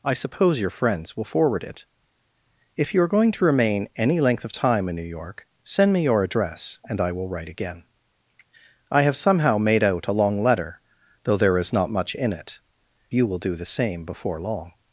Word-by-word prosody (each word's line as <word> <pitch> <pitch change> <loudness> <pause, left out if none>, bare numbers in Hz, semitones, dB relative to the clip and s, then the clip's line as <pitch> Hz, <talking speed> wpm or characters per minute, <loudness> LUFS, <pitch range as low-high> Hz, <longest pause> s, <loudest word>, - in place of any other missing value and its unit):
I - - 0
suppose 180 - +1
your 95 -4 -2
friends 100 -10 -2
will - - -6
forward - - 0
it. - - -14 0.9
If 150 +6 -2
you 180 -3 +4
are 175 - -2
going 220 +2 +4
to 185 - 0
remain 110 -9 +2
any 130 +10 +1
length 125 -5 +1
of 115 - -9
time 105 -6 0
in 85 - -6
New 85 0 -9
York, 85 +3 -13 0.2
send 200 0 +5
me 185 - +2
your 115 -10 +2
address, 95 - 0
and - - -5
I 90 0 0
will 90 +1 -7
write 85 -3 -8
again. 85 -2 -9 1.1
I 145 0 +4
have 145 -1 +2
somehow 150 - +4
made 110 0 +3
out 95 -4 0
a 100 - -1
long 100 -1 +1
letter, 125 +1 0 0.4
though 105 - +2
there 95 -3 +3
is 90 - +2
not - - 0
much - - -2
in - - -2
it, - - -11 0.5
you 125 0 +3
will 90 -3 -5
do 90 -1 -4
the 85 - -10
same 90 -5 +1
before 90 -1 -7
long. 90 -3 -7
105 Hz, 205 wpm, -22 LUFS, 90-135 Hz, 1.1 s, send